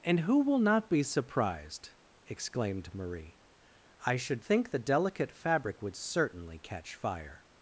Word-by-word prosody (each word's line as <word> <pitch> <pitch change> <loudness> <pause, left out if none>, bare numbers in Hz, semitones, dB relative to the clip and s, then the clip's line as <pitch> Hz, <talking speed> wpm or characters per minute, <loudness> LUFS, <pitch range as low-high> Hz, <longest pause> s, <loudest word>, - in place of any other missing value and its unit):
And 175 0 +4
who 250 - +5
will 280 -1 +3
not 220 0 +4
be 155 -4 +4
surprised!'' 120 - -2 0.4
exclaimed 95 -7 -5
Marie. 90 -4 -10 0.7
''I 125 0 +3
should 125 -1 -3
think 225 +4 +2
the 140 - -1
delicate 145 - +1
fabric 160 - -1
would 100 -2 -7
certainly 85 -3 -2
catch - - -11
fire." - - -7
130 Hz, 140 wpm, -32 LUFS, -, 0.7 s, who